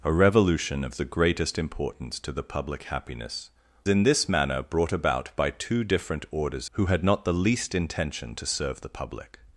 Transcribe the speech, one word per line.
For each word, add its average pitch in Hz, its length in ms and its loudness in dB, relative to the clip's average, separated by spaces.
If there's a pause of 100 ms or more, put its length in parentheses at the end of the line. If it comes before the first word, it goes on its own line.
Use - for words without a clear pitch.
A 80 80 0
revolution 87 720 4
of 64 140 -8
the 73 80 -2
greatest 85 540 0
importance 73 600 -6
to - 100 -8
the 71 100 -4
public 71 420 -6
happiness, 60 680 -10 (360)
in 101 160 6
this 143 240 4
manner 69 360 2
brought 82 280 2
about 76 440 0
by 73 160 2
two - 320 -2
different 90 480 0
orders 71 400 -4
who 101 140 0
had 87 160 2
not 98 220 2
the 87 100 2
least 101 400 0
intention 78 600 -4
to - 100 -10
serve 67 360 -4
the - 80 -12
public. - 500 -12 (160)